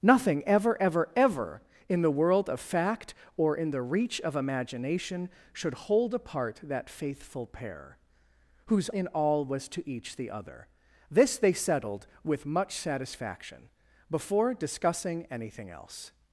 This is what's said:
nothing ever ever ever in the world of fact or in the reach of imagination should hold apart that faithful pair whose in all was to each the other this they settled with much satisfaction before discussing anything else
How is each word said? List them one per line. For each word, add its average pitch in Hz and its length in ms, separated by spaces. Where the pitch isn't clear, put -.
nothing 202 440
ever 208 360
ever 170 340
ever 151 460
in 175 140
the 160 100
world 175 380
of - 100
fact 185 540
or 156 180
in 160 160
the 135 100
reach 175 400
of 156 140
imagination 139 960
should 156 200
hold 214 400
apart 127 500
that 139 260
faithful 139 560
pair 76 520
whose 208 240
in 185 180
all 151 360
was 135 260
to - 180
each 120 280
the 123 140
other 80 380
this - 280
they 185 160
settled 113 520
with 151 200
much 165 300
satisfaction 127 960
before 208 440
discussing 170 760
anything 113 400
else - 420